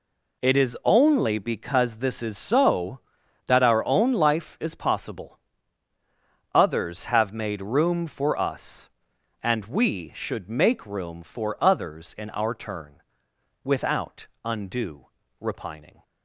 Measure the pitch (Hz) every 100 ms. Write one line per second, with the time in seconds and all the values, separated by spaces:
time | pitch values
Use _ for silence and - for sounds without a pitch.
0 | _ _ _ _ 127 135 131 - 123 208
1 | 302 285 123 107 110 113 - 135 123 110
2 | 131 - 113 104 - 247 262 98 90 127
3 | _ _ _ _ - 127 123 110 107 143
4 | 247 233 151 156 - - 160 - 147 107
5 | - 90 80 _ _ _ _ _ _ _
6 | _ _ _ _ _ 143 190 135 87 87
7 | - 117 107 110 107 101 98 131 170 175
8 | 165 - 143 135 90 78 - - - _
9 | _ _ _ _ 117 113 101 156 240 98
10 | 80 - - 120 90 117 190 254 107 101
11 | 85 85 85 - 107 - 170 156 85 80
12 | - - 107 - 110 113 - 90 73 71
13 | _ _ _ _ _ _ 135 131 120 143
14 | 85 - - _ 117 110 98 123 98 71
15 | _ _ _ _ 110 - 87 76 76 -
16 | _ _